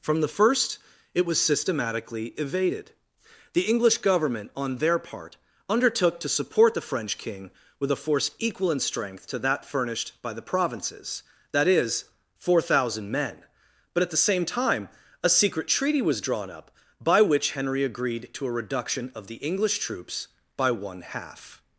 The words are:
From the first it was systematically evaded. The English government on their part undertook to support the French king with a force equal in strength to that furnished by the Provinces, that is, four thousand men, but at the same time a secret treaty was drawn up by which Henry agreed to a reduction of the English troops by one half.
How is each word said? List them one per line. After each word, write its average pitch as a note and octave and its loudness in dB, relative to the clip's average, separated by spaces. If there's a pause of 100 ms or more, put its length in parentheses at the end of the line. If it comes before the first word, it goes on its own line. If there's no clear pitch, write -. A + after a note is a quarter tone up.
From D#3+ 0
the D3+ 2
first - 2 (340)
it F3 2
was E3 0
systematically A#2 -2
evaded. D3 -2 (600)
The F#3 2
English A3+ 4
government D3 0
on C3 -4
their E3 2
part F#2+ -10 (320)
undertook G#3+ 4
to D3 -6
support A3 4
the E3+ -2
French A2 -4
king F#2+ -10 (300)
with C#3 0
a C#3 4
force D3 0
equal F#3+ 0
in C#3+ 0
strength G2 -6
to B2+ -6
that C3+ 0
furnished A#2+ -4 (100)
by A2+ -6
the A2 -8
Provinces, - -4 (280)
that D3 2
is, D3 2 (340)
four F3 4
thousand A#2+ 2
men, A#2 -4 (500)
but F3 4
at F3 0
the D#3+ -4
same F3+ 2
time E3+ -2 (340)
a F3 4
secret - 2
treaty C#4+ 0
was C3+ 0
drawn G#2 -4
up D#2+ -16 (300)
by F3+ 6
which D3+ 4
Henry C3+ -2
agreed A#2+ -4
to C#3 -6
a B2 -2
reduction A#2+ -4
of G2+ -12
the A2+ -8
English F#3+ -2
troops - -8 (300)
by B2+ 2
one F#2+ -8
half. - -12 (160)